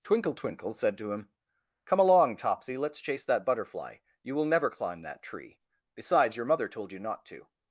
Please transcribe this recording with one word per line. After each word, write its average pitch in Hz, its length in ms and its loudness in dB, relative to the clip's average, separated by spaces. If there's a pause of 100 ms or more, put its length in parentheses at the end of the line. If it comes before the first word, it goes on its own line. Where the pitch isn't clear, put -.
Twinkle 214 300 0
twinkle 98 400 -6
said 104 240 0
to 104 140 -6
him, 104 180 -6 (560)
"Come 190 140 2
along, 180 380 6
Topsy, 123 380 -2
let's 147 260 -4
chase 139 240 -4
that 107 200 2
butterfly, 95 520 -2 (260)
you 127 100 -6
will 151 120 0
never 151 260 2
climb 87 320 -6
that 76 180 -12
tree. - 380 -14 (340)
Besides, 123 420 2
your 117 100 -4
mother 135 220 0
told 101 240 -8
you 98 60 -10
not 104 300 -8
to." 69 240 -18 (200)